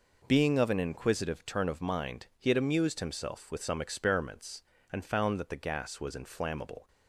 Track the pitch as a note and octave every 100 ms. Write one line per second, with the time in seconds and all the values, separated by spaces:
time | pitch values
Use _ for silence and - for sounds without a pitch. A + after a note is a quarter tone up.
0 | _ _ - C3+ D3 C#3 A#2 G2 F2 D#2
1 | A#2 G#2 E2+ D#2+ - G2+ F#2 D#2 F2+ F2+
2 | C2+ A#1+ - _ B2+ B2+ C3+ D#3 D#3+ -
3 | E2+ - - - - D#2 - D#2+ C#2+ -
4 | G2+ F#2+ E2+ - - - _ _ _ G2+
5 | - G#2+ G#2 G2+ - D2 E2 D2+ B1+ -
6 | C#2+ C2+ C#2+ - E2 D#2 - - - _